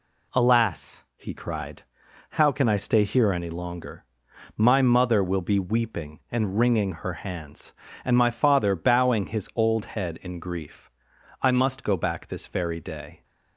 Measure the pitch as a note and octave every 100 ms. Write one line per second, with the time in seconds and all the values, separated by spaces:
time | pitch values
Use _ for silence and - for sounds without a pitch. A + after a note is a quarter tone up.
0 | _ _ _ C3 B2 A#2+ A2 E2 - -
1 | _ _ - - - D#2+ D2 D#2 _ _
2 | _ - _ - D3+ C3 B2 G#2 - A2
3 | G#2 C3 G#2+ F2 E2+ E2+ F2 F2 D2+ E2
4 | _ _ _ - - - A2+ C3+ C3 B2
5 | B2 G#2+ F#2 F#2+ F2 G2+ F2+ A2+ A2+ F2+
6 | D2+ D2+ _ A#2+ G#2 G2+ B2 A#2 G2 F2+
7 | F#2+ F2+ G2 F2 D2+ D2 - _ - -
8 | - B2 A#2+ - D3 C3+ G#2 F#2 B2+ B2
9 | B2+ A2+ - A2 - - A2+ A2+ G2 A2
10 | F2+ E2 F#2 F2 F2 F2 D2 - _ _
11 | _ _ - - C3 B2+ C3 - - F#2+
12 | F2+ E2+ - F#2 - G2 F2 E2 D#2+ D#2
13 | D2+ D#2+ _ _ _